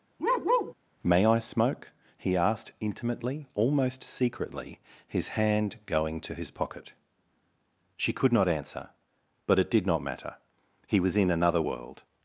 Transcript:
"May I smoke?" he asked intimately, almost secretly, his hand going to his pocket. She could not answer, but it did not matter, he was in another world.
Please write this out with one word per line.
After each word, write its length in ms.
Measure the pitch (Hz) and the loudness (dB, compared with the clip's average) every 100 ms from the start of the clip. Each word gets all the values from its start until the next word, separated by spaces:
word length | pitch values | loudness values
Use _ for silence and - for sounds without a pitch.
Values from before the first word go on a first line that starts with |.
| _ _ 359 508 302 480 - - _ _ | _ _ 0 0 2 0 0 -12 _ _
"May 220 | 90 87 | 2 4
I 140 | 107 113 | 4 2
smoke?" 540 | - - 120 147 - _ _ _ | 0 0 0 -2 -14 _ _ _
he 180 | - 90 | -2 2
asked 360 | 90 110 - _ | 2 0 -8 _
intimately, 680 | 107 - 90 - 120 147 143 | -6 -4 -6 -6 -6 -8 -8
almost 480 | - 120 147 127 - | -2 0 2 0 -4
secretly, 800 | - - 123 - - - 65 - _ - _ | -12 -2 -2 -2 -6 -6 -12 -16 _ -20 _
his 220 | 98 - | -4 -2
hand 500 | - 107 107 104 - - | 0 2 2 0 -6 -2
going 340 | 78 78 80 | 0 0 -4
to 120 | - | -8
his 160 | 80 82 | -8 -8
pocket. 420 | - 73 76 - _ _ _ _ _ _ _ _ _ _ - | -6 -6 -6 -18 _ _ _ _ _ _ _ _ _ _ -6
She 160 | - | -4
could 200 | - 131 | 0 2
not 160 | 117 92 | 4 4
answer, 420 | 78 71 69 69 _ _ _ _ _ - | 0 -4 -12 -14 _ _ _ _ _ 2
but 120 | 92 | 2
it 120 | 90 | 4
did 160 | 110 92 | 2 2
not 160 | 80 | 0
matter, 340 | 69 65 - - _ _ _ _ _ | -2 -8 -12 -14 _ _ _ _ _
he 140 | 101 | 2
was 160 | 90 95 | 4 4
in 140 | 92 | 2
another 320 | 85 87 82 | 4 4 2
world. 440 | 76 62 62 - _ _ | 0 -4 -10 -18 _ _